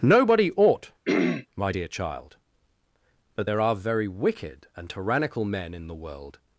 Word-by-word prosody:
"Nobody 225 -5 +6
ought, 205 +1 +4 0.7
my 100 -1 -2
dear 90 -3 -4
child. - - -8 1.0
But - - -4
there 105 0 -1
are 110 +1 +2
very 110 +2 -2
wicked 95 -1 -4
and 90 0 -12
tyrannical 115 +6 -2
men 95 -5 -6
in 85 -2 -13
the 85 -1 -13
world." 70 -3 -14
100 Hz, 145 wpm, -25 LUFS, 85-115 Hz, 1.0 s, Nobody